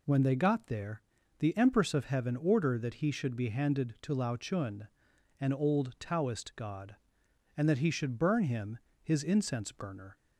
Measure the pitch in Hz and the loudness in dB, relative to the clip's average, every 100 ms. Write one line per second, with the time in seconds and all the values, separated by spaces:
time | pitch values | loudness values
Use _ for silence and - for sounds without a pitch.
0 | - 139 135 131 180 226 - 110 101 107 | 4 4 4 4 2 2 -4 -8 -6 -12
1 | _ _ _ _ 151 208 254 247 170 147 | _ _ _ _ 0 4 6 6 2 0
2 | - 135 120 123 165 226 147 120 117 - | 0 -2 0 -2 2 4 4 0 -2 -2
3 | 151 135 139 120 120 117 147 143 123 - | -4 -2 -4 -2 -2 0 0 0 -2 -8
4 | - 135 120 120 - 190 123 101 101 _ | -6 -2 -2 -4 -4 -2 -2 -6 -14 _
5 | _ _ _ _ 139 135 147 147 127 - | _ _ _ _ -2 2 2 2 0 -8
6 | - 170 135 113 - - 107 98 98 104 | -4 -2 -2 -4 -10 -10 -8 -8 -12 -18
7 | _ _ _ _ _ - 151 139 160 147 | _ _ _ _ _ 0 2 2 0 0
8 | 143 117 170 233 165 117 101 117 _ _ | -4 0 0 2 0 -2 -6 -10 _ _
9 | - 156 151 208 - 123 101 - 101 95 | -2 -2 2 0 2 -6 -6 -10 -12 -12
10 | 95 - _ | -16 -20 _